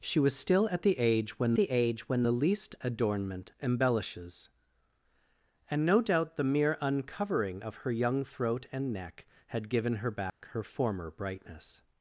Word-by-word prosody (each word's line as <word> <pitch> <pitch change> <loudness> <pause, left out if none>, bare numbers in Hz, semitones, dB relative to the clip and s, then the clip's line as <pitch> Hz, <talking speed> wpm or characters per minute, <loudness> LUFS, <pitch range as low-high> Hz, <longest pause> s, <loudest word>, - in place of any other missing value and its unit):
She 160 - +1
was 140 -2 +4
still 185 +10 +4
at 175 -2 -2
the 195 -2 +4
age 110 -2 +2
when 120 -2 +2
the 200 - +4
age 120 -2 +1
when 125 -2 +1
the 120 -1 +3
least 185 - +1
adornment 105 -6 -2
embellishes; 120 -9 -1 1.2
and 150 +1 +1
no 200 +9 +6
doubt 165 -6 +1
the 145 - -1
mere 150 +3 +3
uncovering 140 - -2
of 110 -2 -8
her 130 - -4
young 120 +3 +1
throat 125 -2 -3
and 135 -2 -2
neck 90 -4 -10 0.2
had 110 -2 -5
given 120 -2 0
her 125 - 0
back 100 -3 -7
her 110 -3 -6
former 100 - -2
brightness. 95 -1 -10
120 Hz, 165 wpm, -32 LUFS, 105-140 Hz, 1.2 s, no